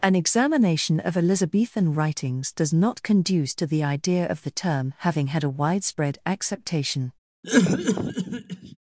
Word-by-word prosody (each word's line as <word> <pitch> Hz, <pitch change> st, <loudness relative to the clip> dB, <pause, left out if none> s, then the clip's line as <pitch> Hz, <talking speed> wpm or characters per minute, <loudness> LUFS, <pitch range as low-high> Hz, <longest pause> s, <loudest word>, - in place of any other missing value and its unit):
An 190 Hz, -1 st, +5 dB
examination 185 Hz, -, +3 dB
of 175 Hz, +1 st, -3 dB
Elizabethan 190 Hz, +1 st, +1 dB
writings 145 Hz, -4 st, -2 dB
does 165 Hz, -2 st, -1 dB
not 195 Hz, +9 st, +2 dB
conduce 180 Hz, -, +2 dB
to 170 Hz, -, -3 dB
the 155 Hz, 0 st, 0 dB
idea 170 Hz, +5 st, 0 dB
of 155 Hz, -, -5 dB
the 145 Hz, -, -7 dB
term 140 Hz, -4 st, -3 dB
having 160 Hz, -5 st, 0 dB
had 160 Hz, +3 st, -2 dB
a 145 Hz, -, +1 dB
widespread 145 Hz, 0 st, -1 dB
acceptation. 160 Hz, -, -3 dB
165 Hz, 130 wpm, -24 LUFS, 145-190 Hz, -, An